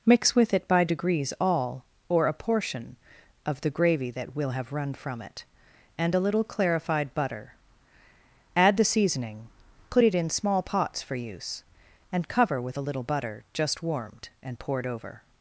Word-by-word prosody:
Mix 235 -1 +7
with 235 -3 +6
it 190 -2 +1
by 180 -1 +6
degrees 170 -4 0
all, 130 -8 0 0.2
or 170 -2 +4
a 155 - +1
portion, 155 - -3 0.5
of 150 -2 -3
the 155 - +1
gravy 160 -4 +2
that 125 +3 -8
will 145 -3 -2
have 130 +1 -6
run 140 -2 -3
from 130 -5 -8
it, 100 - -13 0.5
and 170 +3 0
a - - +5
little 205 +4 +2
clarified 165 - 0
butter; 130 -8 -4 1.0
add 190 +3 +7
the 220 - +5
seasoning, 125 - +1 0.4
put 245 - +6
it 225 -5 +6
in 170 -2 +1
small 195 +2 +1
pots 195 0 -2
for 135 - -6
use, 110 -7 -8 0.5
and 175 -3 -2
cover 220 - +3
with 125 +3 -6
a - - -2
little 140 -1 -4
butter 120 -5 -4
just 155 -3 0
warmed 120 -10 -6
and 125 -3 -9
poured 130 -2 -4
over. 120 -3 -8
150 Hz, 170 wpm, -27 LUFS, 125-180 Hz, 1.0 s, Mix